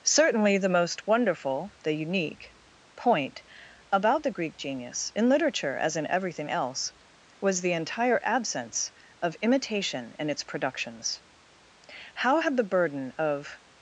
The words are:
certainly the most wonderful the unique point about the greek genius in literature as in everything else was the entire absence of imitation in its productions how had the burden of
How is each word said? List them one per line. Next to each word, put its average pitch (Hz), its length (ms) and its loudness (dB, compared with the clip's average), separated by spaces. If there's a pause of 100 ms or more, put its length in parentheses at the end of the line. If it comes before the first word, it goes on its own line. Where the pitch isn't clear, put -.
certainly 214 540 4
the 185 180 2
most 175 300 0
wonderful 190 640 0 (120)
the 156 100 0
unique 156 580 -4 (440)
point 160 480 0 (480)
about 220 320 4
the 277 80 0
greek 165 260 -4
genius 131 600 -8
in 226 120 4
literature 262 480 2
as 156 200 -2
in 156 100 -2
everything 165 460 -4
else 139 420 -4 (460)
was 190 220 0
the 180 100 0
entire 220 500 0
absence 196 680 -2 (320)
of 170 180 0
imitation 202 800 -2
in 151 100 -2
its 139 140 -4
productions 123 760 -6 (920)
how 277 280 4
had 302 160 2
the 214 140 0
burden 143 460 0
of 147 420 -2 (220)